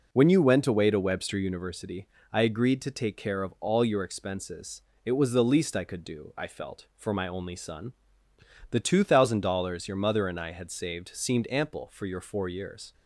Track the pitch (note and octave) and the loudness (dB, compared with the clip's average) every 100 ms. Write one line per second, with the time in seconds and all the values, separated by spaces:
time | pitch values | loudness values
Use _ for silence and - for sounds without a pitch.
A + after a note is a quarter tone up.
0 | _ B2 D3 F#3+ C3+ C3 C3+ G#2 G#2 G#2 | _ 6 8 8 8 6 4 4 4 4
1 | F#2+ F#2 - G2+ F#2+ F2+ F2+ - F#2+ F2+ | 0 -2 -4 -4 -2 -4 -8 -10 -12 -12
2 | - _ _ G#2+ A2+ G#2+ B2 C3 C#3 - | -14 _ _ 0 2 2 2 2 -4 -4
3 | A2+ - G#2+ G2 F#2+ - F#2 A2+ A#2+ G#2 | -6 -4 -4 -4 -6 -6 0 2 2 0
4 | F2+ - G2+ F#2+ - F2 - - _ _ | -4 -8 -8 -8 -10 -14 -14 -18 _ _
5 | - C3 C3+ B2 A#2+ D3 D3+ G2+ F2 F2+ | -4 0 4 4 6 4 2 -4 -6 -10
6 | E2 D#2 - - E2+ - D2+ - _ _ | -10 -14 -14 -12 -12 -10 -12 -12 _ _
7 | A2 G2+ F#2 F#2 F2+ F2 - D#2 A2+ _ | -4 -2 -4 -6 -8 -10 -12 -12 -14 _
8 | _ _ _ _ _ - - A#2+ - F3+ | _ _ _ _ _ -20 -4 -2 2 2
9 | G3+ C#3 B2+ A2 F#2+ F#2 F2+ F2 - F#2+ | 6 4 6 2 0 -2 -4 -6 -8 -2
10 | G#2 G#2+ F#2+ F2 E2 E2+ F2 - F2 E2+ | 0 0 -2 -4 -10 -12 -14 -8 -8 -8
11 | F2+ - - B2 A2 C3+ D3+ E2 - - | -10 -10 -2 0 0 -4 -4 -8 -14 -10
12 | G2 F2+ - G#2 F#2 F2+ F#2 - - _ | -8 -8 -8 -6 -6 -6 -10 -14 -20 _